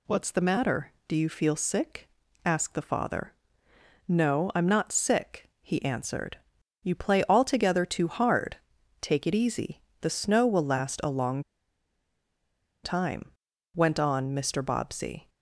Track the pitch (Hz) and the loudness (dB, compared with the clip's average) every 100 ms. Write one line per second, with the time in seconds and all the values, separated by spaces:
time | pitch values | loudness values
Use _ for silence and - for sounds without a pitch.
0 | - 202 - - 180 196 254 135 - _ | 0 -2 0 0 2 2 2 -2 -6 _
1 | - 156 160 - 156 151 - 202 - - | -4 -2 -2 0 0 0 -2 -2 -2 -8
2 | - _ _ _ 180 160 - - - - | -18 _ _ _ -2 0 -2 -6 -4 -4
3 | - - - _ _ _ _ _ - _ | -2 -6 -8 _ _ _ _ _ -20 _
4 | - 170 151 143 180 175 170 214 - - | 0 2 4 2 0 0 2 2 0 -2
5 | - 233 - - _ _ - 165 139 120 | 0 0 -2 -20 _ _ -6 -2 -2 -4
6 | - - - - _ _ _ _ 185 175 | -6 -8 -8 -12 _ _ _ _ -6 -4
7 | - 196 - 208 269 247 196 175 180 - | 2 2 6 4 4 2 2 2 -2 0
8 | 170 - 240 151 - - _ _ _ _ | -2 2 2 2 0 -12 _ _ _ _
9 | - 147 165 202 240 - - - _ _ | -2 0 2 0 0 -2 -8 -10 _ _
10 | 165 - - 214 247 190 143 131 135 - | -4 -4 2 4 4 2 2 0 -2 -4
11 | 147 135 127 135 - _ _ _ _ _ | -2 -2 -2 -2 -8 _ _ _ _ _
12 | _ _ _ _ _ _ _ _ - 175 | _ _ _ _ _ _ _ _ -6 -2
13 | 175 - - _ _ _ _ 170 165 151 | -2 -6 -12 _ _ _ _ 0 2 2
14 | 147 135 135 139 139 143 135 120 - - | 0 0 -2 -2 -2 -4 -2 -2 -4 -8
15 | 127 - _ _ | -8 -10 _ _